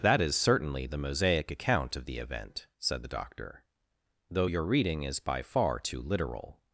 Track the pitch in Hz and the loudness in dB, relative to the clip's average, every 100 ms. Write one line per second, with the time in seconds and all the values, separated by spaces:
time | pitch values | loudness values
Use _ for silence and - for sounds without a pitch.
0 | 104 127 78 - - 127 78 67 65 73 | 6 4 4 2 4 4 2 -4 -4 -4
1 | 69 71 92 82 - - - 107 64 69 | -2 2 4 4 0 -4 2 2 2 -6
2 | 62 62 58 60 50 - - _ - 64 | -6 -8 -6 -8 -8 -14 -16 _ -4 -4
3 | 60 52 50 - 57 - _ _ _ _ | -4 -8 -8 -10 -12 -14 _ _ _ _
4 | _ _ _ 90 92 85 82 139 95 78 | _ _ _ 0 2 2 2 2 2 0
5 | 69 65 - 65 - 135 90 58 - 64 | -4 -4 -4 -4 -2 0 0 0 -6 -6
6 | 67 98 69 57 - - _ | -2 -2 -2 -4 -10 -18 _